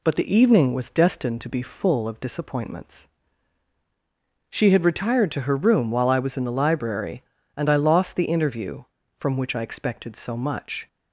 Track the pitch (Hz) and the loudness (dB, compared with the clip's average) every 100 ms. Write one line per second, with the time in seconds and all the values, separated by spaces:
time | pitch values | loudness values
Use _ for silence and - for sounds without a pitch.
0 | - 156 - 208 247 220 131 127 - - | 0 0 0 4 6 6 4 0 -4 2
1 | 175 - 123 117 120 127 123 - 190 131 | 2 2 -4 -4 -6 -6 -6 -2 0 0
2 | 110 110 123 - - 127 113 - - - | -2 -6 -8 -8 -8 -8 -6 -10 -14 -20
3 | - _ _ _ _ _ _ _ _ _ | -20 _ _ _ _ _ _ _ _ _
4 | _ _ _ _ _ - 214 190 170 - | _ _ _ _ _ 2 4 6 2 0
5 | 202 254 185 143 123 139 190 196 117 120 | -2 0 0 -2 -2 0 2 2 2 0
6 | 123 131 131 135 123 127 147 160 117 104 | 2 2 0 -4 -4 0 0 0 -2 -4
7 | 90 107 _ _ _ - 151 147 151 170 | -6 -10 _ _ _ -4 0 2 4 4
8 | 185 - - 170 151 117 95 - - _ | 2 -2 0 0 0 -2 -8 -10 -16 _
9 | _ _ 139 131 127 123 113 - 131 113 | _ _ -2 -2 -4 -4 -6 -6 -6 -6
10 | 117 - - 117 135 123 - - - _ | -12 -10 -8 -4 -4 -6 -8 -10 -10 _
11 | _ | _